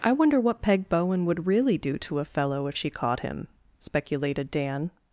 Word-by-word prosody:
"I 230 - +5
wonder 300 -1 +5
what 235 -2 +1
Peg 195 -2 +3
Bowen 180 +1 +2
would 170 -1 -1
really 215 +2 +4
do 140 -1 -3
to 150 - -5
a 145 - -1
fellow 140 -2 -2
if 140 +1 -5
she 150 - -2
caught 120 -2 -2
him," - - -7 0.3
speculated 140 -1 -2
Dan. 145 +3 -3
160 Hz, 200 wpm, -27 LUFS, 140-190 Hz, 0.3 s, I